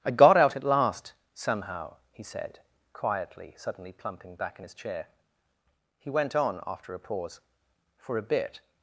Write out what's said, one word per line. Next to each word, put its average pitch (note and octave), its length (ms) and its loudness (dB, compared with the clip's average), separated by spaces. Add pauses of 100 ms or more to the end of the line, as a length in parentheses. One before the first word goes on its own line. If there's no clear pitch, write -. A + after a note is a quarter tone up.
"I - 60 -2
got C#3+ 260 10
out D3+ 200 4
at C3+ 80 -8
last C#3 500 0 (220)
somehow," F#2+ 600 -6 (120)
he - 140 -18
said, - 340 -12 (340)
quietly, F#2+ 640 -6
suddenly F#2 360 -10
plumping F2+ 440 -12
back F2+ 220 -8
in - 80 -16
his - 100 -18
chair. F2+ 360 -10 (920)
He - 100 -12
went D3 280 -2
on A2 280 0
after F#2 300 -10
a F2 60 -12
pause. F2+ 400 -8 (560)
"For A#2+ 200 -6
a G#2+ 60 -2
bit. - 380 -4 (220)